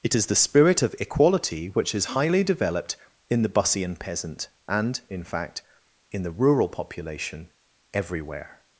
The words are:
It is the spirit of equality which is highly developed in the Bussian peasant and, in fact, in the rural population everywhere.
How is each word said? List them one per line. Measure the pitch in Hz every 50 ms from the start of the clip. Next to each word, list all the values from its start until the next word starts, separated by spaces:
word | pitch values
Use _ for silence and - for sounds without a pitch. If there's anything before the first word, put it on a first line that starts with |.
| -
It | 113 -
is | 113 104 -
the | 101
spirit | - - - - 143 151 175 185 -
of | 135 104 - -
equality | - - - - 143 175 190 180 - - 85 78 82 95
which | 101 117 - - -
is | 104 - - 254
highly | 131 143 165 170 190 196
developed | 175 180 - 104 87 85 87 - - - _ - _ _ _ _ _
in | 120 117
the | 110
Bussian | 101 - 107 98 - - 98 92 90 87
peasant | - - - 87 85 - 82 76 - - - _ _ _
and, | - 101 107 107 120 123 - _
in | _ 98 90 85
fact, | - - 85 85 - - - _ _ _ _ _ _ _ _ _ _
in | - 98
the | 90 87
rural | 80 95 127 143 147 131 101
population | 87 - - 87 - - - 80 78 78 76 - - - 78 82 - _ _ _ _ _ _ _ _ -
everywhere. | 101 95 85 90 82 76 73 73 73 71 - - _ _ _ _